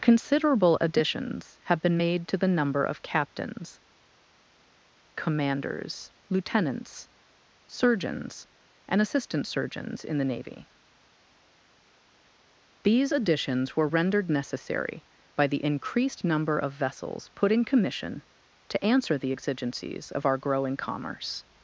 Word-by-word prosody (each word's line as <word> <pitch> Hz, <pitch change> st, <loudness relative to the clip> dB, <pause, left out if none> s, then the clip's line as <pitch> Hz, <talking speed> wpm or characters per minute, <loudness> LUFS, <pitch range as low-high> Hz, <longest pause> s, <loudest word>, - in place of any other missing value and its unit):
Considerable 240 Hz, -, +6 dB
additions 160 Hz, -1 st, 0 dB
have 175 Hz, -2 st, +3 dB
been 170 Hz, 0 st, +3 dB
made 170 Hz, 0 st, +1 dB
to 195 Hz, -, +1 dB
the 190 Hz, -, +2 dB
number 145 Hz, -6 st, +2 dB
of -, -, -3 dB
captains, -, -, -4 dB, 1.3 s
commanders, 140 Hz, -3 st, -3 dB, 0.2 s
lieutenants, 190 Hz, +3 st, -1 dB, 0.6 s
surgeons, 240 Hz, -5 st, 0 dB, 0.4 s
and 195 Hz, -, +3 dB
assistant 240 Hz, +5 st, 0 dB
surgeons -, -, -5 dB
in 150 Hz, -2 st, -2 dB
the 135 Hz, -, +1 dB
Navy. 125 Hz, -2 st, -6 dB, 2.2 s
These 250 Hz, +8 st, +4 dB
additions 145 Hz, -, +1 dB
were 155 Hz, -1 st, +3 dB
rendered 180 Hz, +6 st, +2 dB
necessary 140 Hz, -3 st, -3 dB, 0.3 s
by 145 Hz, -1 st, +4 dB
the 140 Hz, +1 st, -2 dB
increased 185 Hz, -, 0 dB
number 155 Hz, -2 st, +2 dB
of 140 Hz, -1 st, -2 dB
vessels 135 Hz, -1 st, -5 dB
put 205 Hz, +1 st, +4 dB
in 235 Hz, +1 st, +4 dB
commission 250 Hz, -3 st, 0 dB, 0.5 s
to -, -, -2 dB
answer 225 Hz, -, +4 dB
the 135 Hz, 0 st, -3 dB
exigencies 130 Hz, -2 st, -5 dB
of 140 Hz, -, -4 dB
our 135 Hz, -1 st, +3 dB
growing 135 Hz, -1 st, 0 dB
commerce. -, -, -6 dB
165 Hz, 115 wpm, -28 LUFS, 140-205 Hz, 2.2 s, Considerable